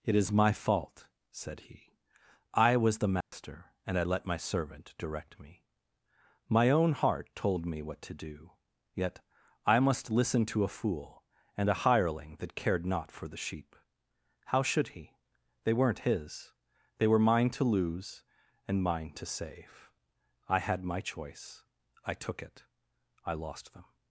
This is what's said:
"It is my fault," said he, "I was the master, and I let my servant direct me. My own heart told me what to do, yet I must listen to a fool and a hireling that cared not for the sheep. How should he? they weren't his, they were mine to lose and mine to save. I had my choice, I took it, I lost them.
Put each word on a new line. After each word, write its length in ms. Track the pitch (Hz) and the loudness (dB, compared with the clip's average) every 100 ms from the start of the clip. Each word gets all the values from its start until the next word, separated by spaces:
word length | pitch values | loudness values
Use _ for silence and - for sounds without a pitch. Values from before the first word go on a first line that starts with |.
"It 120 | - | 2
is 160 | 104 101 | 2 4
my 200 | 104 107 | 4 4
fault," 580 | 101 - 95 - - - _ _ | 2 0 0 -2 -18 -20 _ _
said 320 | - - 78 | -14 -12 -14
he, 300 | - - _ _ _ _ _ _ _ | -16 -20 _ _ _ _ _ _ _
"I 220 | - 117 | 2 4
was 220 | 123 113 107 | 4 2 2
the 160 | 98 | 0
master, 640 | 92 - - - 78 - _ | 0 -4 -14 -16 -16 -20 _
and 140 | - 92 | -4 -2
I 40 | |
let 220 | 87 90 | 0 -2
my 120 | 92 85 | -2 -6
servant 580 | - 95 76 73 - - | -2 -4 -4 -12 -18 -10
direct 420 | 80 78 - - | -8 -8 -10 -20
me. 240 | 73 85 _ _ _ _ _ _ _ _ _ | -20 -20 _ _ _ _ _ _ _ _ _
My 200 | 110 120 | 4 6
own 220 | 151 170 | 4 2
heart 360 | 151 131 73 - | 2 2 0 -6
told 300 | - 101 90 | -4 -2 0
me 180 | 85 78 | -2 -6
what 180 | 76 73 | -8 -10
to 100 | - | -12
do, 380 | 76 78 73 82 _ _ _ _ | -12 -12 -12 -18 _ _ _ _
yet 260 | - 92 - _ _ _ _ | -4 -4 -6 _ _ _ _
I 140 | - 120 | 2 4
must 300 | 135 127 - | 4 0 0
listen 360 | 113 123 127 107 | 0 2 0 0
to 160 | 110 | 0
a 100 | 98 | 0
fool 500 | - 110 80 69 - _ _ _ | -2 -4 -4 -8 -20 _ _ _
and 140 | - 101 | -2 0
a 160 | 95 | 2
hireling 520 | 131 120 87 76 78 76 | 4 4 2 -2 -10 -10
that 240 | 87 - | -10 -4
cared 240 | - 90 | 0 0
not 260 | 90 92 - | 0 -4 -4
for 160 | - 78 | -12 -12
the 100 | - | -10
sheep. 380 | - 80 - _ _ _ _ _ _ _ | -10 -10 -14 _ _ _ _ _ _ _
How 180 | - 127 | 0 0
should 260 | 131 - - | 2 0 -2
he? 260 | 85 76 _ _ _ _ _ | -6 -18 _ _ _ _ _
they 100 | 110 | 0
weren't 260 | 117 127 - | 2 2 2
his, 540 | - 98 76 - - _ _ _ _ _ | 0 0 -2 -16 -18 _ _ _ _ _
they 80 | |
were 140 | 110 110 | 4 6
mine 280 | 110 117 123 | 6 6 2
to 160 | - | 2
lose 600 | 127 101 87 85 - - _ _ _ _ - | 2 2 0 -4 -10 -18 _ _ _ _ -4
and 140 | 98 | 0
mine 320 | 92 82 78 | 0 -2 -6
to 140 | - 92 | -10 -10
save. 640 | - 78 76 - - - _ _ _ _ _ - | -8 -10 -12 -20 -20 -20 _ _ _ _ _ 0
I 100 | 92 | 0
had 260 | - 92 | 0 -2
my 180 | 92 90 | -2 -4
choice, 640 | - - 73 - - - _ _ _ _ | -6 -10 -12 -14 -20 -20 _ _ _ _
I 120 | - | -8
took 260 | - - - | -6 -8 -8
it, 240 | - - _ _ _ _ _ _ | -14 -18 _ _ _ _ _ _
I 120 | - | -6
lost 380 | 80 80 - - | -6 -6 -10 -16
them. 120 | 90 85 _ _ | -20 -20 _ _